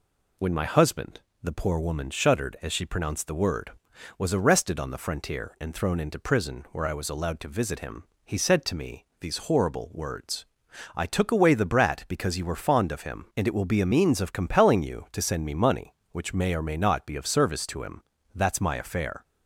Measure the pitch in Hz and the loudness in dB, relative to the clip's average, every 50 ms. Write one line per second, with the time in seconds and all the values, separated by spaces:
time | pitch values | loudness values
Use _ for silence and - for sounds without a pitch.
0 | _ _ _ _ _ _ _ _ 95 92 85 78 76 - - 151 165 - - - | _ _ _ _ _ _ _ _ -2 0 0 0 -2 2 4 4 4 4 2 -6
1 | - - - - _ _ _ _ - - 78 - - 101 87 80 80 85 80 73 | -10 -10 -12 -20 _ _ _ _ -8 -8 -6 -2 -2 0 0 0 0 -2 -2 -2
2 | 67 65 - - - 147 135 73 69 64 - - - 82 - - 90 - - 92 | -4 -6 -4 2 4 4 4 2 0 -8 -8 -8 -8 -6 -4 -4 -6 -4 -4 -4
3 | 82 76 76 - - - 78 78 98 98 73 55 - - - _ _ _ _ - | -2 -2 -4 -6 -6 -6 -2 0 0 0 0 -2 -6 -12 -20 _ _ _ _ -20
4 | - - - _ 98 87 101 95 95 135 185 185 - - 85 76 71 65 64 - | -20 -20 -6 _ -2 0 0 2 4 4 4 4 2 -2 -4 -4 -4 -6 -8 -8
5 | - - 80 69 - - 76 65 57 - - _ 80 80 80 - - 95 87 85 | -6 -6 -6 -6 -6 -6 -6 -6 -8 -10 -12 _ -10 -10 -4 -2 0 0 0 0
6 | 78 76 - 78 _ - 143 123 82 71 64 62 73 - - - 80 78 76 73 | -2 -6 -8 -8 _ 0 0 0 0 -2 -10 -12 -14 -12 -8 -4 -4 -4 -4 -4
7 | 71 - 76 76 85 85 80 - - 76 73 107 120 104 82 - - 64 55 53 | -6 -6 -4 -2 -2 -4 -4 -6 -10 -8 -6 -4 -4 -4 -4 -8 -8 -12 -12 -14
8 | - _ _ _ _ - 107 101 - - 185 165 - - 95 78 67 62 58 - | -16 _ _ _ _ -6 -4 -2 2 2 2 2 2 -4 -6 -6 -8 -10 -12 -16
9 | _ _ _ _ - 82 - - - - 160 143 95 82 - 62 57 - - 80 | _ _ _ _ -8 -8 -8 -8 -2 2 4 4 4 2 0 -4 -10 -8 -10 -8
10 | 78 69 64 50 _ - - - - _ _ _ _ _ - - - - - - | -6 -6 -8 -10 _ -10 -12 -12 -12 _ _ _ _ _ -20 -18 -18 -12 -6 -6
11 | 85 - - - 202 - 233 208 180 165 151 110 107 85 113 127 123 82 69 - | -6 -2 0 0 0 2 6 6 8 8 8 6 4 2 4 4 4 4 2 -4
12 | - _ - - - 95 85 95 87 85 82 - - - 147 123 101 80 76 - | -6 _ -6 -2 -2 -2 -2 -2 -2 -4 -4 -2 2 4 4 4 4 2 -2 -6
13 | - 76 58 53 - _ _ 113 101 113 - 104 95 87 107 104 95 90 110 156 | -8 -10 -10 -10 -12 _ _ -2 0 0 0 0 0 2 2 2 4 4 4 4
14 | 196 180 123 - 98 - - - 90 - - 185 220 208 123 95 76 64 62 55 | 6 4 4 2 0 -4 -2 -4 -2 2 4 6 6 8 6 4 2 -2 -6 -10
15 | - _ - 104 - - 95 82 78 76 73 80 110 131 - - - - _ _ | -12 _ -6 -4 -2 0 0 -2 -2 -2 0 2 2 2 2 0 -4 -14 _ _
16 | _ _ - 87 - - - 92 92 92 87 80 80 78 78 80 98 104 82 69 | _ _ -10 -8 -8 -4 -2 0 0 0 0 -2 -2 -4 -2 0 2 2 2 0
17 | _ - 73 69 69 - - 147 147 98 76 - - - - - 58 - - - | _ -8 -10 -6 -6 0 2 2 2 2 0 -4 -6 -8 -8 -10 -10 -10 -12 -16
18 | _ _ _ _ _ _ _ 90 98 92 - - 101 82 69 62 - - - 90 | _ _ _ _ _ _ _ 0 0 0 0 0 0 0 0 -2 -6 -6 -4 -4
19 | 76 57 50 - _ _ _ _ _ | -4 -4 -6 -10 _ _ _ _ _